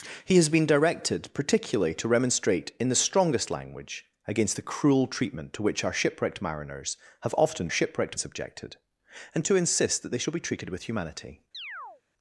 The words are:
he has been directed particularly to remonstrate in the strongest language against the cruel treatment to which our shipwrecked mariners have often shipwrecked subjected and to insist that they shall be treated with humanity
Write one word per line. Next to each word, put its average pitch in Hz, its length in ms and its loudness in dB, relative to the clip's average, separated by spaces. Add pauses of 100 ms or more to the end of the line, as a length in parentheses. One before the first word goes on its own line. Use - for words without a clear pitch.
(240)
he 185 120 6
has 160 120 8
been 160 160 4
directed 143 680 2
particularly 110 600 2
to - 120 -6
remonstrate 117 720 2
in 123 100 0
the 127 60 0
strongest 170 560 2
language 69 540 -8 (200)
against 107 300 2
the - 80 -8
cruel 135 420 4
treatment 80 480 -6
to 110 100 -6
which - 200 0
our 92 100 -2
shipwrecked - 480 -2
mariners 73 560 -6 (240)
have 117 160 -2
often 98 320 2
shipwrecked - 480 -2
subjected - 600 -10 (540)
and 160 140 -2
to 196 100 4
insist - 460 2
that - 80 -10
they 120 80 -2
shall 151 160 -4
be 175 60 -4
treated 95 300 -6
with 92 140 -8
humanity 80 600 -8 (760)